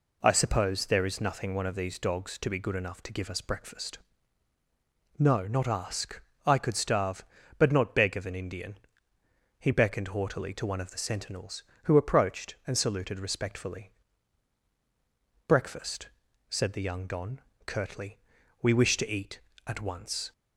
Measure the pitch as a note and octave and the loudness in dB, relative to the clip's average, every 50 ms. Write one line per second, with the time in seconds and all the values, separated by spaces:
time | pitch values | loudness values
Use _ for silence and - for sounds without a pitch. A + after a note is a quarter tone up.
0 | _ _ _ _ - A2+ G2 - - - - A#2+ G2+ F#2+ F#2+ - - - G#2+ G2 | _ _ _ _ 6 6 6 6 2 4 4 2 2 2 0 -4 0 2 2 2
1 | F#2 F#2+ F#2+ - A2 G2 - - - G2 F#2+ G2 F#2 F#2+ F#2 G2 F2+ F#2 - - | 2 0 -2 -2 -4 -4 -4 -4 -6 -4 -2 -2 -2 -2 -2 -2 -4 -4 -6 -2
2 | - G2+ F2 F2+ F#2+ - - - - A2+ G2 F#2+ G2 G#2+ F#2+ F#2 F#2 F2+ E2+ - | -2 -2 -2 -2 -4 -10 -10 -6 -4 -4 -4 -2 -4 -4 -4 -2 -4 -6 -8 -10
3 | - - G#2 - F#2+ - F2+ - - - G2+ - - - - - - - - - | -14 -8 -6 -6 -6 -4 -6 -8 -4 -4 -6 -6 -6 -16 -12 -10 -10 -10 -12 -14
4 | _ _ _ _ _ _ _ _ _ _ _ _ _ _ _ _ _ _ _ _ | _ _ _ _ _ _ _ _ _ _ _ _ _ _ _ _ _ _ _ _
5 | _ _ _ - D3 D3 C3 G#2 F#2 G2+ A#2 C3+ B2 B2 A2 F#2 F2 - - - | _ _ _ 2 4 4 4 4 0 0 -2 0 0 0 -2 -2 -4 -6 -6 -8
6 | - - - - - _ _ _ _ - C#3+ C3 - B2+ G#2+ - - - A#2 G2+ | -8 -8 -10 -16 -16 _ _ _ _ 2 2 2 2 -2 -2 -2 0 2 2 2
7 | G2 F#2+ F#2+ - - _ _ - - - - _ D#3+ C3 C#3+ C#3 A#2+ - - A#2+ | 2 0 -4 -6 -14 _ _ -20 -20 -20 4 _ 4 6 6 4 4 4 4 4
8 | G#2+ G2 - G2 F#2 F#2+ F#2 F#2+ F#2 F2+ F#2+ F2+ F2+ G2 G#2 - _ _ _ _ | 4 4 2 -4 -6 -6 -6 -6 -6 -6 -8 -8 -8 -10 -12 -14 _ _ _ _
9 | _ _ _ _ _ _ _ _ _ _ _ _ - C3+ B2 - A#2 G2+ - - | _ _ _ _ _ _ _ _ _ _ _ _ 0 2 4 4 4 4 2 -4
10 | G2+ F#2 F#2+ G2+ G2 F#2+ - - F2 F#2+ F#2+ - B2+ G2+ G2 F#2+ F2+ F2+ - - | -6 -4 -2 -2 -4 -2 -4 -6 -6 -6 -6 -4 -4 -2 -2 -4 -6 -6 -8 -8
11 | - - A2+ G2+ - - F#2+ F2+ - F#2+ - - - _ _ _ _ - D3+ D3 | -4 -4 -4 -4 -4 -8 -12 -12 -10 -12 -14 -14 -14 _ _ _ _ 6 6 6
12 | C#3+ - - D3+ G#2+ F2+ - - - - - _ _ - B2+ - - B2 G2+ F#2 | 8 8 4 6 6 4 0 -8 -14 -14 -16 _ _ -4 -2 0 0 0 0 -2
13 | F2+ - G2+ F#2+ G2 F#2+ - - G#2 F#2+ - - - G2 F2+ F#2 G2+ - _ _ | -4 -6 -6 -8 -6 -6 -6 -6 -6 -8 -8 -8 -10 -10 -10 -10 -16 -18 _ _
14 | _ _ _ _ _ _ _ _ _ _ _ _ _ _ _ _ _ _ _ _ | _ _ _ _ _ _ _ _ _ _ _ _ _ _ _ _ _ _ _ _
15 | _ _ _ _ _ _ _ _ _ - D#3+ C3 - - - - - - - - | _ _ _ _ _ _ _ _ _ 4 4 4 4 0 -12 -10 -8 -8 -10 -10
16 | - - _ _ _ _ _ _ _ _ - - A#2 F#2+ - G#2 G2 F#2 F2+ F#2 | -12 -18 _ _ _ _ _ _ _ _ -2 0 0 0 0 -2 -4 -4 -4 -6
17 | F#2 F2+ G2 F2 F2+ G#2 C3 - _ _ _ _ _ - - A2 G2 - - - | -6 -6 -6 -8 -6 -8 -10 -12 _ _ _ _ _ -6 -4 -4 -4 -6 -8 -12
18 | G2+ G2 - _ _ _ _ _ _ _ _ _ - A#2+ A#2 A#2 B2 - - - | -12 -12 -14 _ _ _ _ _ _ _ _ _ 2 4 6 6 6 4 4 0
19 | A2+ G#2+ G#2+ G2+ G2+ - - - _ _ _ - _ - G#2+ - G#2 G2 F2+ E2+ | 0 -4 -4 -6 -6 -8 -14 -16 _ _ _ -14 _ -8 -8 -6 -6 -6 -8 -8
20 | G#2 - - - - - _ _ _ _ _ | -8 -8 -6 -6 -6 -8 _ _ _ _ _